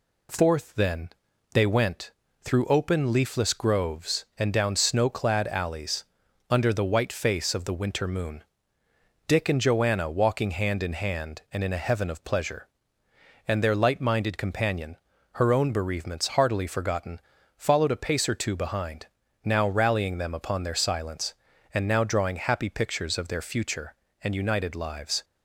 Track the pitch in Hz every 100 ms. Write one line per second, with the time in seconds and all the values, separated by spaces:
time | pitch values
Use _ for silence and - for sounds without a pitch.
0 | _ _ _ - 165 160 - - 95 82
1 | 87 _ _ _ _ 113 107 113 107 85
2 | - _ _ _ - 123 123 143 - 165
3 | 135 120 127 - 107 - 113 104 87 78
4 | - - - - 107 107 101 98 - 120
5 | 127 - 117 107 104 95 87 80 76 -
6 | - _ _ _ _ 123 117 104 95 110
7 | 127 - 117 92 - 101 90 90 101 -
8 | 92 92 82 76 _ _ _ _ _ _
9 | _ _ - 156 - 139 131 117 117 104
10 | 80 85 107 - 107 82 104 101 90 82
11 | 104 85 80 78 _ 101 95 90 - 117
12 | 90 80 - 98 80 73 - _ _ _
13 | _ _ - _ - 107 110 104 117 139
14 | 123 113 107 - 101 - 110 90 78 82
15 | _ _ _ - 120 123 143 107 92 87
16 | 90 82 - - 135 104 92 - 92 87
17 | - 85 _ _ _ _ - 147 151 123
18 | - 147 - 113 - 92 87 101 85 78
19 | - _ _ _ 107 110 104 101 113 113
20 | 98 90 85 82 - 95 87 - - 85
21 | 80 78 - - _ _ _ 104 98 110
22 | 110 107 95 90 - 123 104 - 113 -
23 | 82 - 87 87 - 117 107 - 76 _
24 | _ _ 104 98 101 107 90 85 80 76
25 | 73 - - _